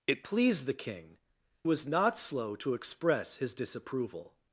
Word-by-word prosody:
It - - +1
please 225 - +3
the 135 - -1
king 85 -7 -11 0.4
was 160 -2 +2
not 195 +10 +2
slow 120 - +2
to 130 +4 -3
express 160 +6 0
his 130 -3 -2
disapproval. 125 -1 -5
135 Hz, 145 wpm, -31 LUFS, 120-170 Hz, 0.4 s, please